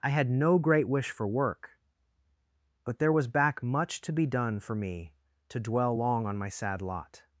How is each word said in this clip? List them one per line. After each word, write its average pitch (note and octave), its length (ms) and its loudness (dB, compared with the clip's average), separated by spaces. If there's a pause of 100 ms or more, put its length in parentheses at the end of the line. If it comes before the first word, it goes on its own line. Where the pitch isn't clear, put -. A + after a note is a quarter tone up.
I C#3 60 0
had C#3 220 2
no D3+ 260 4
great D3+ 320 4
wish C3+ 220 0
for G#2+ 160 -4
work: A#2 520 -4 (1040)
but B2 120 -4
there D#3 160 4
was D3+ 160 2
back C#3+ 340 2
much C#3 400 -2
to E3+ 120 -6
be D#3+ 120 2
done A#2 360 -2
for A2+ 120 -8
me F2+ 400 -6 (360)
to B2+ 100 -6
dwell A#2 400 0
long A#2 300 0
on G2+ 100 -4
my G2+ 140 -6
sad G2 320 -6
lot. F#2 440 -10 (140)